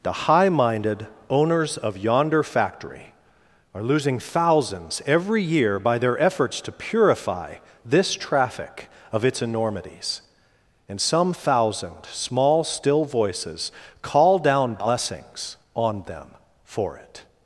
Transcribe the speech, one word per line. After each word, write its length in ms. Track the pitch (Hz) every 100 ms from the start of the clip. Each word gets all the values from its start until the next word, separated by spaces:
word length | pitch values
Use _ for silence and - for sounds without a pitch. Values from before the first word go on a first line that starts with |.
The 100 | 92
high 360 | - - 165 190
minded 580 | 160 120 110 107 104 110 - -
owners 480 | 135 156 165 151 -
of 200 | 110 95
yonder 440 | 107 123 151 156
factory 720 | - 120 98 - 69 65 - _ _ _ _ _ _
are 100 | 95
losing 360 | 117 151 139 123
thousands 800 | - 170 170 156 110 92 82 -
every 380 | - 160 190 220
year 360 | 175 160 110 98
by 180 | 110 120
their 220 | 123 120
efforts 400 | 175 - 120 -
to 100 | -
purify 840 | - - 220 202 120 - 90 76 - - _
this 280 | 117 156 185
traffic 760 | - - 143 123 - - - - - -
of 120 | 110
its 180 | 131 -
enormities, 800 | 117 113 110 101 - - - - _ _ _ _ _ _ -
and 100 | 98
some 340 | - 160 180
thousand 720 | 170 - 127 110 101 90 82 -
small 520 | - - 123 139 160
still 420 | 156 - 143 147
voices 680 | 147 123 104 87 85 80 - - - _
call 380 | - 143 170 190
down 340 | 147 139 127
blessings 840 | 101 107 120 - 80 - - - - _
on 280 | - 113 101
them 240 | 90 80 - - _ _
for 320 | _ - 95 69
it. 260 | - - - _